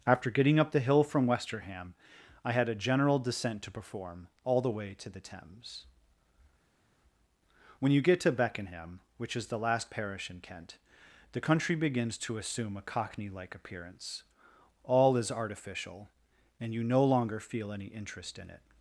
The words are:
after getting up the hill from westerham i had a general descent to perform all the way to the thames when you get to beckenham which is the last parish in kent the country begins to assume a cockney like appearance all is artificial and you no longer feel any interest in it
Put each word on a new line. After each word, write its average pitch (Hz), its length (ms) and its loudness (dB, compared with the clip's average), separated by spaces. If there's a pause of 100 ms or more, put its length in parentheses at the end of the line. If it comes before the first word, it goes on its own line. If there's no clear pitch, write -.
after 123 260 4
getting 143 280 6
up 156 120 4
the 151 80 4
hill 139 240 6
from 143 240 2
westerham 95 640 -4 (500)
i 120 100 -2
had 120 140 2
a 117 80 -2
general 135 440 2
descent 120 440 -4
to 101 80 -12
perform 90 580 -12 (140)
all 127 160 4
the 127 120 0
way 104 260 -8
to - 120 -14
the 95 100 -14
thames 92 640 -18 (1900)
when 139 140 4
you 143 100 6
get 175 180 6
to 160 120 4
beckenham 92 680 -4 (160)
which 120 200 -6
is 110 100 -4
the 113 120 -6
last 113 340 0
parish 98 420 -8
in 90 80 -14
kent - 380 -16 (540)
the 120 80 -4
country 160 360 2
begins 123 420 0
to 113 200 -6
assume 107 380 -6
a 98 60 -10
cockney 104 480 -4
like 92 240 -12
appearance - 680 -14 (580)
all 131 340 6
is 113 140 0
artificial 104 800 -8 (500)
and 113 140 -6
you 117 80 -2
no 127 220 6
longer 120 340 4
feel 107 340 -6
any 98 140 -8
interest 101 540 -12
in 90 100 -14
it 85 120 -18 (200)